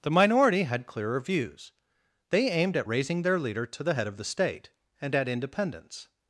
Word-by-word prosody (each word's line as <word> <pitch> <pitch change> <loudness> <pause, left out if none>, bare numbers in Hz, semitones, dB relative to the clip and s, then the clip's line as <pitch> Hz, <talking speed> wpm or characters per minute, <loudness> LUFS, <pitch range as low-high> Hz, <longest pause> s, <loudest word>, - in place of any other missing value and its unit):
The 150 - -2
minority 205 - +6
had 120 -5 -4
clearer 115 +4 -3
views; 175 +7 -4 0.6
they 265 - +3
aimed 170 0 +1
at - - -1
raising 135 +9 -1
their 185 +1 +3
leader 115 -4 -4
to 120 - -10
the 175 -1 +1
head 110 -9 -2
of 105 -1 -8
the 105 - -11
State, - - -2 0.3
and 140 0 -5
at 135 -2 +2
independence. 140 +8 -6
140 Hz, 190 wpm, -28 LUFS, 120-180 Hz, 0.6 s, minority